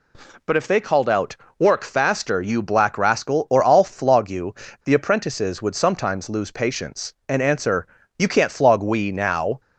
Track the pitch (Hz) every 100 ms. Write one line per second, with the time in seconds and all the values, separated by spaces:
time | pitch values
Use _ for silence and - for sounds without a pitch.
0 | _ - - - - 156 - 202 - 151
1 | 120 104 90 - - _ 196 170 - 131
2 | 143 202 - 95 95 117 104 104 104 -
3 | 101 110 - 147 - 127 117 156 190 -
4 | 131 127 101 92 87 - - - - 143
5 | - 208 170 - 98 90 104 - 180 196
6 | 104 95 90 107 101 - 120 - 76 -
7 | - _ - 135 131 147 120 92 - _
8 | _ - 208 - 135 - 135 110 104 113
9 | 101 95 101 85 85 131 _